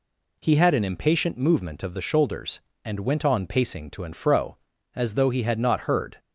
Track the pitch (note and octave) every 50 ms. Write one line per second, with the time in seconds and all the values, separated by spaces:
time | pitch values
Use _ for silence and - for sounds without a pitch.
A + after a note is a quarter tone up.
0 | _ _ _ _ _ _ _ _ - D#3+ D3+ D3 F3 F3+ D#3 A#2+ G#2 F#2+ F#2 -
1 | - D#3 E3+ D#3+ - E3+ - - C3 D#3 F3 A#2 F#2 E2 D#2 - - F#2 F2 F#2+
2 | - - - D#3 D3 G#2+ G2 A#1+ A1+ - - - _ _ _ _ _ A#2 G#2 G2+
3 | G2 A#2 D3 D#3 - D3 C3 G2+ F#2+ - - C3 B2 - - E2 D2+ D2+ - -
4 | F2+ D#2+ D#2 - - D3+ C#3+ F#2+ B1+ - - _ _ _ _ _ _ _ _ B2
5 | B2 A2+ G#2 B2 C3+ C3+ A#2+ B2+ A2 A#2 A#2 A2 A#2+ B2+ G#2+ - - - C#3 F#2
6 | B1 A#1 - - _ _